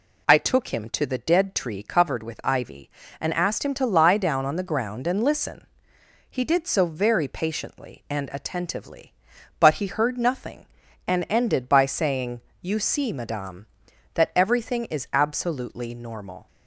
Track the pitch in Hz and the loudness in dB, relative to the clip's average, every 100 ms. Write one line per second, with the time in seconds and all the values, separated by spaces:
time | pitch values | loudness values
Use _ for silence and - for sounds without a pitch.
0 | _ _ - 151 - 254 - 123 107 - | _ _ 4 4 6 0 2 -6 -4 -4
1 | 135 127 - 175 196 - 123 101 - - | -2 -2 4 2 2 -4 -6 -6 0 2
2 | 170 123 113 110 127 135 123 69 - - | 2 0 -4 -6 -2 0 -2 -10 -18 -20
3 | - - 156 - 185 214 285 269 254 180 | -20 -6 -2 0 0 0 -4 0 2 6
4 | 165 208 185 135 135 160 175 147 107 110 | 6 4 2 0 -2 -4 -2 -2 -2 -4
5 | 147 190 254 294 - - - _ _ _ | -2 0 0 0 -4 -10 -20 _ _ _
6 | _ _ _ - 247 330 - - 175 156 | _ _ _ -4 0 0 0 0 0 2
7 | 214 214 147 - 160 - - - - - | 2 2 -2 -2 -4 -4 -10 -14 -18 -18
8 | _ 147 139 139 - 180 175 117 - 67 | _ -4 -4 -8 -6 -6 -4 -6 -10 -20
9 | - _ _ - - _ 160 - 196 - | -20 _ _ -20 -20 _ 6 6 -6 0
10 | 233 247 240 269 - - - _ _ _ | -2 2 -2 -2 -12 -16 -20 _ _ _
11 | - 180 - 220 240 143 127 139 135 - | -2 -2 2 0 2 0 4 4 4 0
12 | 151 135 123 123 _ _ 175 214 - - | -2 0 -4 -8 _ _ -4 -2 -2 -2
13 | 269 143 113 110 95 90 107 _ _ _ | -2 -4 -4 -6 -6 -12 -18 _ _ _
14 | _ - 165 - 190 240 220 240 233 147 | _ 0 2 2 2 0 0 -6 -4 -6
15 | - 139 151 - 180 143 123 - 120 120 | -2 0 0 0 -4 -4 -6 -6 -8 -8
16 | 120 110 98 92 - _ | -8 -8 -10 -14 -16 _